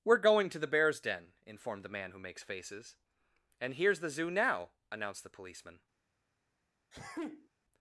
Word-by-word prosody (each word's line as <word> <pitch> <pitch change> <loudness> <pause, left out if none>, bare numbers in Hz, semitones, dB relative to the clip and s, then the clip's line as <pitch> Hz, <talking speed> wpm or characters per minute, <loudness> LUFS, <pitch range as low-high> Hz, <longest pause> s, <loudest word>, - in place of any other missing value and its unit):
"We're 230 +3 +8
going 215 -3 +6
to 165 - -9
the 155 - -2
Bear's 155 0 +4
Den," 85 0 -5
informed 105 -2 -10
the 105 - -10
Man 95 -2 -7
Who 95 - -18
Makes 90 -1 -12
Faces. - - -11 0.6
"And 125 +2 -4
here's 190 +3 +4
the 170 -1 -4
Zoo 165 +3 -3
now," 205 +4 +2 0.2
announced - - -7
the - - -16
Policeman. - - -17
155 Hz, 155 wpm, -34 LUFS, -, 0.6 s, We're